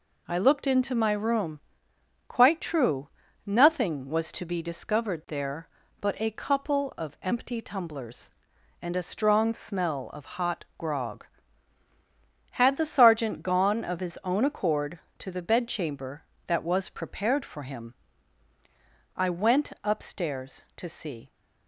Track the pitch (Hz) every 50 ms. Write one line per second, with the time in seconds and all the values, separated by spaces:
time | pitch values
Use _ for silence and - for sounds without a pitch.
0 | _ _ _ _ _ - 175 180 196 254 294 - - 277 254 254 254 - 262 233
1 | 226 214 208 208 208 226 233 226 190 160 151 147 _ _ _ _ _ _ _ _
2 | _ _ _ _ _ _ - - 240 285 330 330 - - - 330 269 185 143 135
3 | 147 _ _ _ _ _ _ _ _ 202 196 226 262 320 - - 233 175 156 139
4 | 131 147 151 165 160 - - - 180 160 175 170 160 170 170 - - - 208 226
5 | 226 220 180 156 - - 160 143 143 139 139 160 165 _ _ _ _ _ _ _
6 | - 202 - - 220 226 - - - - 285 269 - - 285 277 285 269 - -
7 | 160 147 - _ - 190 240 233 - - 247 226 226 - 196 196 175 160 156 143
8 | 123 113 - - - - _ _ _ _ _ _ _ _ _ _ - 175 175 180
9 | 175 - - - 214 214 208 214 226 226 220 - - - 202 190 180 165 147 139
10 | 123 - - 147 - - - - 180 175 170 _ - _ _ - 165 160 151 139
11 | 127 113 104 104 - _ _ _ _ _ _ _ _ _ _ _ _ _ _ _
12 | _ _ _ _ _ _ _ _ _ _ - - 247 269 277 269 320 294 - -
13 | 247 226 226 220 233 214 180 - 165 180 185 180 190 202 214 226 - - 180 170
14 | 185 175 - - - 185 180 202 247 294 - - - 170 151 147 147 147 175 -
15 | _ _ _ _ - 190 170 180 170 - 220 247 240 233 - - 180 156 143 139
16 | 135 131 139 151 _ _ _ _ _ - 170 160 - 170 180 190 185 - _ -
17 | 165 156 - - 202 220 262 294 - - - 151 135 127 143 117 113 117 123 _
18 | _ _ _ _ _ _ _ _ _ _ _ _ _ _ _ _ _ _ _ _
19 | _ _ _ - 185 185 175 175 196 220 254 285 294 - - _ - 214 214 214
20 | - - - - 180 151 139 131 131 135 - - - _ _ - - 165 - -
21 | - 156 123 113 127 - _ _ _ _ _ _ _